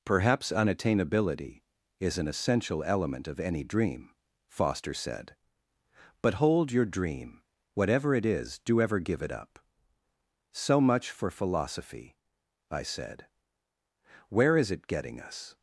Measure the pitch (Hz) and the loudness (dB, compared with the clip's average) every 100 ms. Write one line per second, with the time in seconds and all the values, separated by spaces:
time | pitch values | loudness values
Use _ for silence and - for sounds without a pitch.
0 | - 98 107 135 - - 107 90 117 104 | 2 4 4 2 0 2 2 2 2 2
1 | 82 107 98 76 67 - _ _ _ _ | 2 2 0 -2 -8 -14 _ _ _ _
2 | 92 87 76 71 - 120 - 78 76 98 | -2 0 -4 -2 0 0 0 -4 0 0
3 | 80 64 78 76 90 80 67 104 107 64 | 0 -4 -8 -6 -4 -4 -2 0 0 -2
4 | - _ _ _ _ - 76 - - 69 | -14 _ _ _ _ -2 0 0 -6 -6
5 | - 55 - - _ _ _ _ _ _ | -6 -8 -12 -20 _ _ _ _ _ _
6 | - _ 117 98 151 165 151 120 110 92 | -20 _ -2 4 4 4 2 0 0 0
7 | 90 67 60 - _ _ _ - 98 127 | -2 -4 -12 -18 _ _ _ 0 2 2
8 | 143 131 110 85 60 - - 117 113 104 | 2 0 2 0 -4 -8 2 2 4 0
9 | 85 80 76 60 - - _ _ _ _ | -2 -4 -4 -8 -12 -20 _ _ _ _
10 | _ _ _ _ _ - - 143 131 123 | _ _ _ _ _ -8 2 4 6 4
11 | - - 101 - 95 87 69 - - 58 | -2 -6 -6 -2 -2 0 -2 -8 -12 -16
12 | 60 _ _ _ _ _ _ 76 64 - | -16 _ _ _ _ _ _ -8 -6 -8
13 | 62 - - _ _ _ _ _ _ _ | -10 -12 -18 _ _ _ _ _ _ _
14 | _ - _ 104 139 160 107 87 - 80 | _ -20 _ 2 4 4 2 -4 -4 -6
15 | 64 58 - - - _ | -4 -12 -14 -16 -16 _